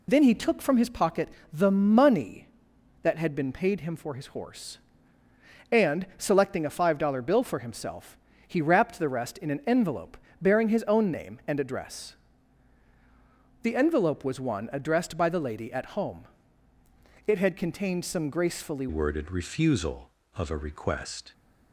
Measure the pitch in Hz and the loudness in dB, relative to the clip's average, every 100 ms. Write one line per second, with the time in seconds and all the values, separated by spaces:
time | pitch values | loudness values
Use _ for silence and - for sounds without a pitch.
0 | - 269 269 208 - - - 247 233 - | 4 6 6 4 0 -2 2 2 2 0
1 | 165 - 151 - - 151 196 196 202 220 | -2 0 -6 -8 -16 2 4 4 6 8
2 | 294 196 107 - - _ _ _ _ _ | 8 4 -2 -12 -20 _ _ _ _ _
3 | 165 156 160 143 135 - 190 202 156 165 | -2 0 -2 -2 -4 -2 -2 -2 -6 -8
4 | 160 131 - 123 87 - - - _ _ | -8 -10 -10 -12 -12 -14 -16 -18 _ _
5 | _ _ _ _ - - - 233 170 160 | _ _ _ _ -20 -20 0 4 4 0
6 | 185 - - 196 196 185 147 - 175 147 | -6 -10 2 4 4 0 -4 0 0 2
7 | 151 131 120 220 254 151 120 - 101 85 | -2 -2 0 0 0 -6 -8 -10 -10 -12
8 | - - _ _ _ 175 147 180 233 - | -18 -20 _ _ _ -2 4 4 4 -2
9 | 151 127 120 - 151 143 - 247 190 107 | -4 -2 -6 -8 -6 -4 2 2 2 -4
10 | - - - _ 170 214 226 226 214 220 | -10 -20 -20 _ 2 4 2 0 2 2
11 | 208 120 90 113 - 147 135 113 80 - | 2 -2 -8 -12 -4 -4 -4 -6 -10 -14
12 | - - _ _ _ _ _ _ _ _ | -16 -20 _ _ _ _ _ _ _ _
13 | _ _ _ _ _ _ 233 240 311 320 | _ _ _ _ _ _ -2 2 2 4
14 | 165 135 131 135 127 101 117 139 135 160 | 2 0 -4 -4 -4 -4 -4 -6 0 0
15 | 175 160 170 175 135 110 113 131 - 208 | -2 -2 0 0 -4 -6 -8 -8 -6 -6
16 | 156 82 - _ _ _ _ _ _ _ | -6 -8 -18 _ _ _ _ _ _ _
17 | _ - - 208 190 180 175 - 202 180 | _ -6 -2 2 2 0 -6 -4 -4 -4
18 | - 185 151 156 175 - - 143 131 78 | -4 -4 -4 -2 -2 -4 -8 -6 -4 0
19 | 76 73 76 90 - - 160 131 78 64 | 0 -2 -4 -6 -6 0 2 2 -2 -8
20 | - _ _ - 87 78 76 - - 69 | -16 _ _ -8 -6 -4 -8 -6 -4 -4
21 | 65 - - _ _ _ _ | -6 -14 -18 _ _ _ _